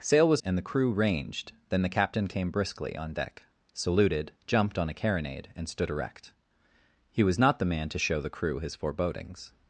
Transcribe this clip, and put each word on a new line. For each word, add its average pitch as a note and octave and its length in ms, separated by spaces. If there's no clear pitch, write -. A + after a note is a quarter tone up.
Sail D#3 240
was D#3 160
and F#2 140
the F2 60
crew C3 280
ranged, F#2+ 600
than F#2 140
the F2+ 60
captain G2+ 380
came F#2 220
briskly - 480
on D#2+ 160
deck, - 300
saluted, F2 600
jumped G#2 320
on D#2+ 100
a D#2+ 40
carronade, D#2 640
and E2 140
stood - 220
erect. - 420
He A#2 120
was F#2 140
not B2+ 220
the F#2+ 60
man D#2+ 260
to - 80
show D#2 240
the D2 80
crew D2 300
his D2+ 140
forebodings. - 760